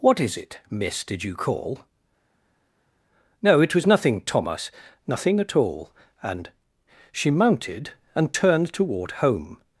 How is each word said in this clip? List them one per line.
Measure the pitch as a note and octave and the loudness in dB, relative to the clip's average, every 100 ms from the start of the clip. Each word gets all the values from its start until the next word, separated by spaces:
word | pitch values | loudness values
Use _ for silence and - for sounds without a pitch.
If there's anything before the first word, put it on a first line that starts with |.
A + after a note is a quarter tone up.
"What | B3+ B3+ | 4 4
is | A#2+ | 0
it, | F2 - - _ | -4 -12 -20 _
Miss? | G#2 G2 - | -4 -4 -6
Did | - F#2 | -8 -6
you | G2+ | -6
call?" | F2+ - G#2+ - C3+ _ _ _ _ _ _ _ _ _ _ _ _ _ _ _ _ | -4 -4 -4 -6 -10 _ _ _ _ _ _ _ _ _ _ _ _ _ _ _ _
"No; | G#3 D#3 | 4 6
it | D#3 F3+ | 6 4
was | F#3+ | 4
nothing, | G#3 D3 G#2 | 4 4 0
Thomas | - A#2+ E2 D#2+ - - - _ - | 0 -2 -2 -8 -10 -16 -20 _ -6
nothing | B2 F3 G#3 | -2 0 0
at | G3 | 0
all," | D#3+ G#2 D2+ E2 _ _ _ | 0 0 -4 -14 _ _ _
and | G#2+ F2+ F2 _ _ _ _ _ _ | -8 -8 -12 _ _ _ _ _ _
she | - D3+ | -4 0
mounted | D3 A#3+ C#3+ - G#2+ D3 - _ - | 4 2 2 -4 -12 -14 -18 _ -2
and | D#3+ | -2
turned | - F#3+ D#3+ E3+ | 2 2 2 0
toward | - F#3+ F#2+ F2+ | -2 -2 -2 -6
home. | - C#3 G2 D#2 - _ _ | 0 0 0 -6 -18 _ _